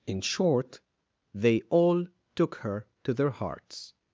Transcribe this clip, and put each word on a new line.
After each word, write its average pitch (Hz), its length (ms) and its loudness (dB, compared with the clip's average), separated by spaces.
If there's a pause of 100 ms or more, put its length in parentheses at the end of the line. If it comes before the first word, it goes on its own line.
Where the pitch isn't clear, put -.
In 95 140 -4
short 156 600 0 (520)
they 113 360 2
all 175 380 4 (280)
took 170 200 0
her 104 300 -8 (180)
to 131 100 -2
their 139 160 0
hearts. - 640 -10 (200)